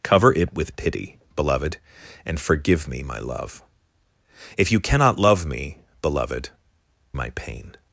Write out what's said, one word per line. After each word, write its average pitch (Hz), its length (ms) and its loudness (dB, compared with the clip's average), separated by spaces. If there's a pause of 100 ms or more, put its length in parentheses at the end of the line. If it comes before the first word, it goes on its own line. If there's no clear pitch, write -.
Cover 98 300 6
it - 200 0
with - 220 -6
pity, - 420 -6 (180)
beloved, 73 420 -2 (480)
and 80 140 -6
forgive 80 500 0
me 65 160 -8
my 60 160 -10
love. 60 440 -10 (960)
If 98 140 4
you 110 80 4
cannot 135 400 4
love 98 260 6
me, 67 340 -8 (220)
beloved, 65 480 -4 (640)
my 60 180 -6
pain. - 440 -12 (180)